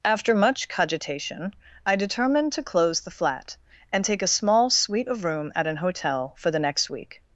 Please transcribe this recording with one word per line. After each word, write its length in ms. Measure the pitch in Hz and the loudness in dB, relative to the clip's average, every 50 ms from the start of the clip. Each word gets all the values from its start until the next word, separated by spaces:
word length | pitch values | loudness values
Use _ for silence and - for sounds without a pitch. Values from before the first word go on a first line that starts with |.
| - | 2
After 300 | 208 220 208 - - 226 | 2 0 2 2 2 4
much 340 | 202 202 240 269 - - | 6 6 4 4 0 -6
cogitation 840 | - - - 175 156 165 160 - - 143 143 - - - - 160 196 - - _ - - - _ | -6 0 0 0 2 0 -4 -4 -6 -6 -6 -8 -10 -8 -6 -8 -8 -10 -12 _ -20 -20 -6 _
I 100 | 196 196 | 0 0
determined 580 | 196 202 202 - 233 247 262 277 294 302 302 - | 0 0 -2 0 0 2 2 2 2 2 0 -2
to 100 | - 285 | -4 -8
close 380 | - - 175 170 165 165 - | 0 2 2 2 4 2 -2
the 100 | - 185 | -6 -8
flat, 440 | - - 175 147 131 - - - - _ _ _ - - - _ - | -6 -2 -2 -2 -2 -4 -10 -16 -18 _ _ _ -20 -20 -10 _ -2
and 100 | 196 196 | -2 0
take 180 | - 208 190 | 0 0 0
a 60 | 196 | 0
small 420 | 180 - - 220 202 214 226 247 254 | 0 0 0 2 4 4 4 4 4
suite 380 | - - - - 202 226 247 | 2 0 0 0 -2 -2 -2
of 160 | 247 254 226 180 | -2 -4 -2 -2
room 280 | 165 156 156 151 151 - | -2 -2 -2 -4 -4 -2
at 120 | 170 160 | -2 -2
an 100 | 160 156 | -2 -2
hotel 560 | 151 175 185 180 - - 151 139 131 127 135 - | -2 -2 -2 -2 -2 -2 -2 0 -2 -4 -6 -10
for 120 | - - 175 | -4 -2 -2
the 100 | 156 160 | 0 2
next 300 | 151 143 143 - - - | 0 0 0 -2 -4 -4
week. 320 | 151 123 - _ - - _ _ _ | -6 -12 -12 _ -20 -20 _ _ _